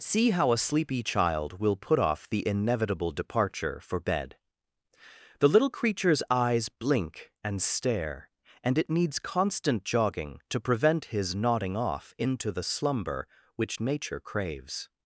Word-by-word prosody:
See 225 +3 +4
how 175 - +3
a 120 - +4
sleepy 135 -1 0
child 85 -3 0
will 105 -1 +2
put 105 +11 +2
off 75 -1 0
the 105 - -1
inevitable 105 -4 0
departure 70 - -2
for - - -4
bed. - - -3 1.0
The 145 - +7
little 215 - +6
creature's 195 - +2
eyes 120 -2 +2
blink 115 - -2
and 100 -2 -3
stare, - - -1 0.3
and 130 +5 +2
it 160 - 0
needs 165 -2 +1
constant 180 - 0
jogging 95 - -1
to - - -1
prevent 150 +4 +2
his 95 -3 -1
nodding 105 -3 0
off 85 -12 -4
into 120 -3 -1
the 90 - -5
slumber 135 - -2 0.3
which 115 -1 -2
nature 140 +6 -3
craves. 80 -11 -6
115 Hz, 145 wpm, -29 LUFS, 100-145 Hz, 1.0 s, The